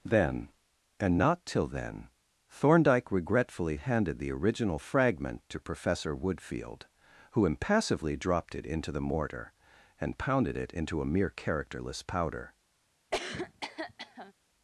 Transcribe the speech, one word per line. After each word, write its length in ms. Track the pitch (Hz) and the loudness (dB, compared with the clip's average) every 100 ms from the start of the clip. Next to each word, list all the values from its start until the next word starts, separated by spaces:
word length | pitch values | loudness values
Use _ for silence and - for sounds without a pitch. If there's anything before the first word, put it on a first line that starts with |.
Then, 460 | - 113 78 64 57 _ _ _ _ _ | 4 4 4 0 -8 _ _ _ _ _
and 200 | 101 87 | 2 6
not 260 | 139 175 | 4 2
till 240 | - 113 73 | 0 0 0
then, 400 | 67 60 53 - _ _ _ _ | -4 -8 -10 -14 _ _ _ _
Thorndyke 640 | - 139 165 147 127 - | 2 6 8 8 4 2
regretfully 640 | 95 87 117 123 - 85 73 | -2 2 2 2 -2 -2 -2
handed 420 | 131 117 92 62 | 0 0 0 -2
the 140 | 69 | -4
original 460 | 67 95 - 110 76 | 0 0 2 -2 -2
fragment 640 | - 139 127 78 67 58 _ | 0 2 2 2 -6 -8 _
to 100 | 67 | -12
Professor 560 | - 82 98 87 80 69 | -8 -4 -2 -2 -2 -2
Woodfield, 680 | 90 90 - 64 58 60 - _ _ - - | -2 -4 -6 -8 -8 -14 -20 _ _ -20 -4
who 140 | 120 92 | 2 2
impassively 680 | 73 - 214 - 87 80 73 | 2 2 0 2 -2 -2 -2
dropped 400 | 90 85 - - | 0 0 -2 -10
it 100 | - | -6
into 260 | 80 71 | -6 -4
the 100 | 71 | -4
mortar 500 | 69 76 71 60 57 _ _ - _ _ | -2 -2 -2 -6 -12 _ _ -20 _ _
and 180 | 147 - | -6 -4
pounded 380 | - 135 90 62 | -2 0 0 -2
it 160 | 64 | -6
into 300 | - 80 80 | -6 -4 -2
a 40 | 69 | 0
mere 240 | 90 92 | 0 0
characterless 720 | - - 78 69 62 62 - | -2 -4 -4 -4 -10 -10 -10
powder. 520 | - 92 82 60 - _ _ _ _ _ _ - - - 359 _ - - 294 - - - 196 _ _ _ | -6 -4 -2 -4 -14 _ _ _ _ _ _ -8 -6 -8 -10 _ -14 -10 -12 -14 -20 -18 -20 _ _ _